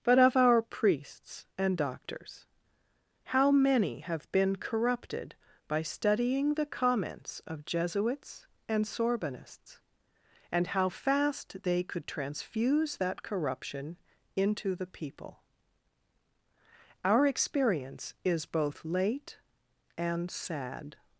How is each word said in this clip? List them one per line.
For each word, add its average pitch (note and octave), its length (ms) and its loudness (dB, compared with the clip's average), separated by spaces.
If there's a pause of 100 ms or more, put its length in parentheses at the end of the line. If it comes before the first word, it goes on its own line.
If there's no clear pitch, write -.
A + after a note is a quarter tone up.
But B3 140 6
of B3+ 180 8
our B3 260 6
priests - 840 -2 (120)
and F#3+ 180 2
doctors - 680 -6 (800)
how C#4 280 2
many B3+ 480 4
have D#3+ 340 -6
been F#3+ 240 4
corrupted A3+ 800 -4 (320)
by D#3 140 0
studying B3 720 0
the D4+ 120 0
comments A3+ 800 -2
of D3+ 200 -10
Jesuits G3+ 800 -4 (220)
and G#3+ 180 0
Sorbonists, A3 920 -6 (680)
and F3 180 0
how F#3 200 0
fast C#4+ 760 -2
they F3+ 200 0
could F3 240 -8
transfuse A#3 920 -2
that F#3 280 -4
corruption D3 760 -4 (380)
into G3 400 0
the F#3 100 -6
people, - 560 -10 (1600)
our A#3 220 4
experience F#3 880 -2 (100)
is E3+ 220 0
both D3+ 400 -2
late F#3+ 540 -2 (580)
and E3+ 320 -2
sad. C3+ 680 -8 (240)